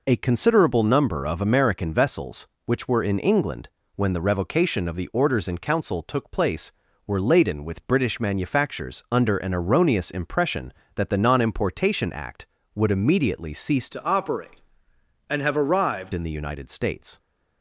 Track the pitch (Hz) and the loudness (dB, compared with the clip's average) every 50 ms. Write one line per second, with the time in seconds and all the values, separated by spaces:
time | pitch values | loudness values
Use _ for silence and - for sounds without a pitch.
0 | _ - 127 - - 131 120 110 - 233 220 214 180 135 104 120 107 107 123 143 | _ 2 0 2 2 0 2 4 4 6 6 6 4 6 4 2 4 4 4 4
1 | 147 107 - 71 67 73 82 82 101 104 117 135 139 117 95 - 98 80 78 107 | 4 2 0 -2 -2 -4 -2 0 0 2 4 4 4 2 0 0 -4 -2 2 2
2 | 135 139 - - 67 64 - - - _ _ _ _ - 120 - - - 123 117 | 0 0 0 -6 -8 -8 -10 -12 -14 _ _ _ _ -2 -2 -2 0 0 0 0
3 | 85 101 98 101 - 185 220 202 143 87 65 58 - - _ _ _ _ _ - | 2 0 0 0 2 2 2 2 2 0 -6 -8 -12 -18 _ _ _ _ _ 0
4 | 101 95 92 87 82 101 101 95 92 - - 156 175 - - 107 87 85 82 90 | 0 0 2 2 2 0 0 0 -2 -2 0 0 0 0 0 -2 -2 -2 -4 -4
5 | 90 - - 117 139 151 131 107 87 95 87 85 - - 156 165 - - 101 85 | -6 -4 0 0 2 2 2 0 -2 -4 -6 -6 -2 -2 -2 -2 -2 -4 -4 -6
6 | - - - 143 - _ - - 175 123 82 76 - - _ _ _ _ _ _ | -6 -6 -6 -6 -8 _ -2 -2 0 0 0 -4 -6 -8 _ _ _ _ _ _
7 | _ - 101 95 95 117 160 180 147 98 78 73 73 80 85 - _ - 123 135 | _ -4 -2 -2 2 4 4 4 4 2 -2 -4 -6 -8 -10 -10 _ 0 0 0
8 | 131 113 - - 117 101 98 95 90 - - 143 147 - - - 76 65 64 - | 2 0 -2 -2 -2 -2 0 -2 -2 0 0 0 0 0 -4 -10 -10 -10 -10 -14
9 | _ _ 120 123 123 110 101 - - 92 92 90 85 90 117 160 180 160 120 95 | _ _ 2 2 4 2 2 0 0 -2 -2 -2 0 2 2 4 4 4 2 2
10 | 87 - - 90 85 _ - - 175 165 - 85 64 64 - _ _ _ _ - | 0 -2 -6 -6 -8 _ -2 -2 -2 -2 -4 -8 -8 -10 -16 _ _ _ _ -4
11 | 101 - 104 95 104 120 131 127 117 113 - - 107 92 - - 185 202 208 - | -2 0 2 2 4 4 4 4 2 2 0 0 -2 -2 -2 0 -2 0 0 0
12 | 110 87 - 76 71 60 - - - _ _ _ _ _ _ 104 110 98 101 95 | -4 -4 -4 -8 -12 -12 -14 -16 -20 _ _ _ _ _ _ -2 0 0 2 2
13 | 101 131 180 196 147 104 78 - 82 78 73 - - - 151 131 - - - - | 2 2 2 4 2 0 -2 -2 -6 -10 -8 -8 -2 -2 0 -2 -2 -4 -10 -6
14 | - 160 190 196 - - 135 101 82 - - - - _ _ _ _ _ _ _ | -2 0 0 0 0 -2 -6 -6 -6 -14 -20 -20 -20 _ _ _ _ _ _ _
15 | _ _ _ _ _ _ 151 147 139 147 135 151 143 135 175 196 190 147 110 95 | _ _ _ _ _ _ -4 0 0 0 0 0 2 2 2 2 2 0 -2 -4
16 | 95 95 95 87 85 82 76 76 73 73 73 71 67 - - - 120 104 65 - | -6 -6 -6 -4 -4 -4 -4 -4 -6 -6 -8 -8 -10 -10 -6 -4 -4 -4 -4 -6
17 | - - - _ _ _ _ _ _ _ _ _ | -10 -14 -14 _ _ _ _ _ _ _ _ _